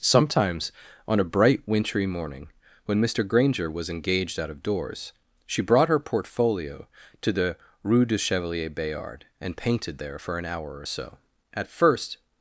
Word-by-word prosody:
Sometimes, 95 - +5 0.4
on 110 -1 +3
a 90 -4 0
bright 110 +9 +6
wintry 105 -2 +1
morning, 75 -5 -7 0.4
when 105 0 +2
Mister 115 0 +2
Granger 115 -4 +3
was 85 0 -5
engaged 90 +2 -1
out 80 - -4
of 75 -3 -13
doors, 105 -2 -4 0.3
she - - -1
brought 125 +8 +6
her 155 -2 +5
portfolio 110 - -2 0.3
to - - +1
the 90 -2 0 0.3
Rue 120 +4 +5
du 110 -2 0
Chevalier 85 -4 -1
Bayard, 75 -1 -7
and - - -7
painted 110 - -2
there 70 -1 -8
for 90 -1 -5
an 85 - -7
hour 80 -4 -7
or 75 - -12
so. - - -6 0.4
At - - -4
first - - +3
95 Hz, 165 wpm, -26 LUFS, 80-110 Hz, 0.4 s, bright